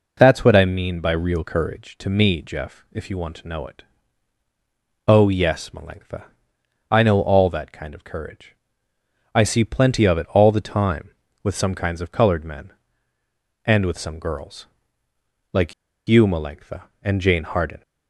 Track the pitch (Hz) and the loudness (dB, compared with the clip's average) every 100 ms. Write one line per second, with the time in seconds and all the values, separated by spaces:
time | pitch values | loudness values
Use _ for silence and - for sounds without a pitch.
0 | _ _ 131 131 123 101 92 92 92 87 | _ _ 4 6 4 4 2 -2 -6 -4
1 | 85 82 87 87 80 85 156 - - - | -4 -2 -2 -4 -4 -4 -4 -8 -20 -12
2 | 101 98 104 82 69 73 65 _ _ 110 | -4 2 2 0 -6 -12 -12 _ _ -14
3 | - 92 82 78 85 80 65 - _ _ | -10 -8 -8 -12 -12 -10 -10 -16 _ _
4 | _ _ _ _ _ _ _ _ _ _ | _ _ _ _ _ _ _ _ _ _
5 | - 110 101 95 85 80 - 80 80 76 | 4 4 4 2 -2 -2 -10 -18 -18 -20
6 | _ 82 - _ _ _ _ _ _ 110 | _ -18 -18 _ _ _ _ _ _ 2
7 | 113 101 - 98 92 80 73 - 78 71 | 4 2 4 4 2 -2 -12 -16 -16 -16
8 | - 82 76 - - _ _ _ _ _ | -14 -14 -14 -18 -20 _ _ _ _ _
9 | _ _ _ 113 110 120 110 - 131 120 | _ _ _ 0 0 0 -2 0 0 2
10 | 101 82 80 101 107 107 - 107 98 78 | 2 2 0 4 4 2 -4 -2 -2 -4
11 | - _ _ _ 104 - 98 95 85 82 | -10 _ _ _ -6 -4 -4 -4 -6 -6
12 | 87 - 110 85 78 71 95 _ _ _ | -8 0 2 2 -6 -16 -18 _ _ _
13 | _ _ _ _ _ _ - 107 92 85 | _ _ _ _ _ _ 0 0 0 -4
14 | - 80 85 73 - - - _ _ _ | -10 -10 -8 -8 -12 -20 -20 _ _ _
15 | _ _ _ _ _ 95 90 - _ _ | _ _ _ _ _ -4 -4 -8 _ _
16 | - 117 104 82 73 71 _ - _ _ | 2 4 4 0 -8 -14 _ -18 _ _
17 | 104 98 95 87 78 87 80 80 _ _ | -6 -2 0 -2 -2 -6 -6 -10 _ _